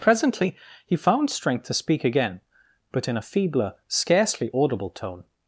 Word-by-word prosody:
Presently 225 Hz, -, +3 dB, 0.3 s
he 175 Hz, -, 0 dB
found 255 Hz, -, +3 dB
strength 125 Hz, -, -2 dB
to -, -, -4 dB
speak 155 Hz, -2 st, 0 dB
again, 120 Hz, -8 st, +1 dB, 0.5 s
but 130 Hz, -1 st, -3 dB
in 125 Hz, -, -1 dB
a 115 Hz, -, -3 dB
feebler, 130 Hz, -, -1 dB
scarcely 180 Hz, -, +3 dB
audible 125 Hz, -8 st, +1 dB
tone. 90 Hz, 0 st, -11 dB
140 Hz, 155 wpm, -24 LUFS, 115-190 Hz, 0.5 s, Presently